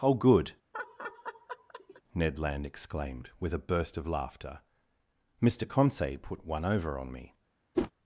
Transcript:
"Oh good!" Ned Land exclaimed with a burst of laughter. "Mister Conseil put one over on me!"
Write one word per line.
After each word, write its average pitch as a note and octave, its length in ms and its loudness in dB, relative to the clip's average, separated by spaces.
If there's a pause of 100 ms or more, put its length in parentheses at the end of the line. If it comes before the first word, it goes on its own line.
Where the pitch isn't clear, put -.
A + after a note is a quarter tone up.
"Oh C3+ 120 6
good!" A2 380 6 (1600)
Ned D#2+ 280 0
Land C#2+ 260 -2
exclaimed C2+ 720 -8
with F2 160 -2
a D#2 100 -4
burst E2+ 320 0
of D2+ 80 -6
laughter. C#2 580 -6 (760)
"Mister A#2 240 2
Conseil F2 540 2
put - 260 -12
one D#2 200 -4
over E2+ 340 0
on C2 140 -8
me!" B1+ 240 -16 (680)